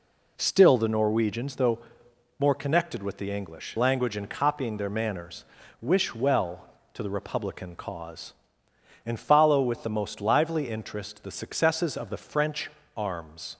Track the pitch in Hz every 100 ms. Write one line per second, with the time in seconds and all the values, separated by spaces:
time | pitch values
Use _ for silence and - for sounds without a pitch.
0 | _ _ _ - - - 180 123 110 110
1 | 107 110 107 107 131 - 127 113 - -
2 | - _ _ _ 143 139 139 160 175 107
3 | 101 - 101 101 87 82 - 113 127 131
4 | 120 104 101 - 147 147 120 104 101 107
5 | 113 92 85 - - - - _ 120 190
6 | - 113 135 123 87 87 - _ _ -
7 | 104 98 - 123 104 - 90 85 - 90
8 | 82 82 - _ _ _ _ _ _ -
9 | 113 113 - 147 156 143 127 117 113 107
10 | 98 - 101 131 160 160 120 110 - 104
11 | 101 - 98 - - - 160 160 165 -
12 | 107 104 - 147 156 143 - - _ -
13 | 104 87 78 80 -